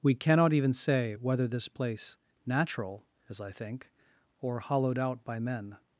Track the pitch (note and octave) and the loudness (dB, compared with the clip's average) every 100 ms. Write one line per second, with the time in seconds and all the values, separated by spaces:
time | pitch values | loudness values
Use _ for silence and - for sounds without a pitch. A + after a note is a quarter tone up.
0 | C#3+ B2 D#3 D#3+ E3 D3+ C3+ B2+ - C3+ | 2 2 4 6 6 6 2 2 2 2
1 | A#2 G#2+ B2 B2+ B2 A#2+ - - B2 G#2+ | 0 -4 -2 0 0 -2 -6 -4 -4 -4
2 | - - _ _ - B2+ E3 - G2 G2+ | -10 -16 _ _ -2 0 0 -2 -6 -8
3 | _ _ _ F#2+ G2+ G2 A2 B2+ - _ | _ _ _ -12 -12 -10 -10 -10 -14 _
4 | _ _ _ _ B2+ A#2+ - C#3 C3 B2+ | _ _ _ _ -6 -6 0 2 2 2
5 | C3 B2 - A2+ A#2 B2 G2+ G#2 _ | 0 -4 -8 -4 -4 -4 -8 -14 _